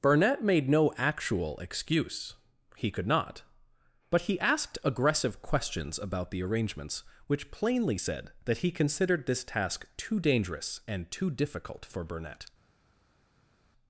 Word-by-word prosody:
Burnett 165 - +6
made 175 -9 +5
no 150 +1 +6
actual 150 +4 0
excuse; - - -2 0.4
he - - -1
could - - -4
not. - - +1 0.7
But 175 0 +4
he 180 +1 -1
asked 300 +3 +2
aggressive 140 -3 +2
questions 75 +3 -2
about 95 -3 -5
the 95 -2 -3
arrangements 95 -7 -2 0.2
which 145 0 -1
plainly 220 - +1
said - - -4
that 115 -1 +1
he 175 - +1
considered 160 -1 +2
this 125 0 +1
task 100 -7 -3
too 220 -3 -2
dangerous 120 - +1
and 90 -6 -6
too 190 -1 -1
difficult 145 +1 -5
for 90 -3 -7
Burnett. 80 -2 -10
140 Hz, 135 wpm, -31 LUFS, -, 0.7 s, Burnett